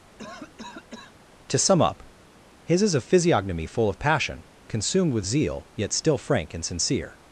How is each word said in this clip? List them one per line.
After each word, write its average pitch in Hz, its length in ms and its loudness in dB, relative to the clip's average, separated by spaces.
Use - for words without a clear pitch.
To 131 100 2
sum 175 240 4
up: - 220 0
his 175 160 2
is 202 140 2
a 127 80 0
physiognomy 101 640 2
full 113 240 0
of - 80 -8
passion, 135 480 -2
consumed 160 460 0
with 101 140 -2
zeal, 92 500 -2
yet 101 160 -4
still - 260 0
frank 101 360 -2
and 85 120 -8
sincere. 87 540 -4